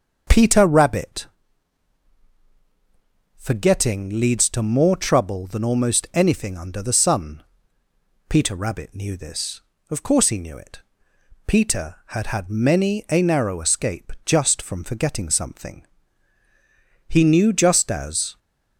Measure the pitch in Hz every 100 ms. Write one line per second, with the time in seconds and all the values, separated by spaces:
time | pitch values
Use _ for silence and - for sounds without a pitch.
0 | _ _ _ 220 220 214 190 151 147 95
1 | - - - _ _ _ _ _ _ _
2 | _ _ _ _ _ _ _ _ _ _
3 | _ _ _ _ - 113 185 190 123 98
4 | 98 107 120 120 - 123 107 123 170 185
5 | - 139 98 98 92 110 117 123 123 117
6 | - 170 180 - 101 90 90 101 104 120
7 | - 135 78 78 _ _ _ _ _ _
8 | _ _ _ 151 - 92 104 104 - 98
9 | 101 90 76 - - - _ _ _ 151
10 | - 277 - 104 85 65 - - _ _
11 | _ _ _ - - 214 214 101 80 -
12 | _ 110 - 110 90 107 123 175 196 208
13 | - 160 175 156 107 90 80 - 117 82
14 | - - - 160 135 - - 90 80 113
15 | - - 82 - - - - - _ _
16 | _ _ _ _ _ _ _ _ _ _
17 | _ 165 160 165 214 190 175 170 - 85
18 | 69 78 - - _ _ _